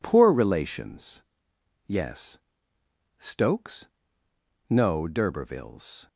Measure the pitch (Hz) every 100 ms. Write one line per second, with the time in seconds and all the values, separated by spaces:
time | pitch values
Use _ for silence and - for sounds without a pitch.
0 | - 226 226 131 104 85 71 - 52 -
1 | - - _ _ _ _ _ _ - 98
2 | 67 - - - _ _ _ _ _ _
3 | _ _ - - 117 208 - - - _
4 | _ _ _ _ _ _ _ 117 110 78
5 | 82 80 104 76 64 65 57 58 - -
6 | -